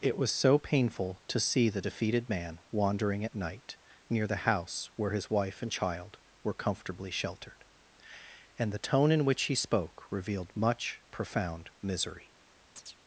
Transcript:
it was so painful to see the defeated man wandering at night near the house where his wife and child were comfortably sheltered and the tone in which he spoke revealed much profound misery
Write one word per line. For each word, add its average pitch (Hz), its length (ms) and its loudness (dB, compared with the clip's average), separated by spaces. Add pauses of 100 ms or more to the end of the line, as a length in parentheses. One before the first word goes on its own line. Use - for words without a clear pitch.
it 131 160 2
was 131 140 0
so 139 260 6
painful 110 680 0
to - 120 -2
see 117 300 2
the 101 120 -2
defeated 110 500 0
man 85 320 -4 (100)
wandering 101 540 2
at 110 100 -6
night 92 440 -6 (340)
near 110 160 2
the 98 180 -2
house 92 500 0
where 104 140 0
his 98 220 -2
wife 98 320 0
and 113 80 -4
child 87 480 -4 (240)
were 104 100 0
comfortably 92 560 -4
sheltered - 560 -8 (920)
and 110 120 0
the 104 140 -6
tone 143 260 6
in 156 140 4
which 135 200 2
he 139 100 0
spoke - 560 -2
revealed 98 440 -4
much 113 560 0
profound 87 600 -4 (100)
misery 87 520 -4 (760)